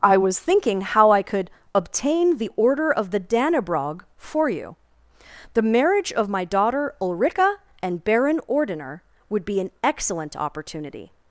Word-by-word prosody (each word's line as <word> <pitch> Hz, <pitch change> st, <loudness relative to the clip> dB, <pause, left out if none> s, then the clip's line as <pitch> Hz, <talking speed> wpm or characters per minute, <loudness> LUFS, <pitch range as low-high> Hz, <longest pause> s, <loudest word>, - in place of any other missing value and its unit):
I 195 Hz, -1 st, +8 dB
was 190 Hz, -1 st, +2 dB
thinking 335 Hz, -, +1 dB
how 215 Hz, +2 st, +6 dB
I 200 Hz, -1 st, +6 dB
could 190 Hz, -1 st, -5 dB, 0.2 s
obtain 310 Hz, -, +1 dB
the 225 Hz, -3 st, -4 dB
Order 280 Hz, +7 st, +3 dB
of 220 Hz, -9 st, -2 dB
the 205 Hz, -, 0 dB
Dannebrog 185 Hz, -, -1 dB, 0.2 s
for 310 Hz, 0 st, -1 dB
you. -, -, -7 dB, 0.8 s
The 230 Hz, -, +3 dB
marriage 295 Hz, -, +2 dB
of 225 Hz, -2 st, -1 dB
my 195 Hz, -2 st, -2 dB
daughter 225 Hz, +10 st, 0 dB
Ulrica 335 Hz, -, +1 dB, 0.3 s
and 175 Hz, -3 st, -5 dB
Baron 260 Hz, -, +2 dB
Ordener 160 Hz, -, -3 dB, 0.3 s
would 210 Hz, -2 st, -3 dB
be 200 Hz, -1 st, -2 dB
an 190 Hz, 0 st, -5 dB
excellent 190 Hz, -, -2 dB
opportunity." 150 Hz, -1 st, -9 dB
210 Hz, 150 wpm, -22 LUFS, 185-285 Hz, 0.8 s, I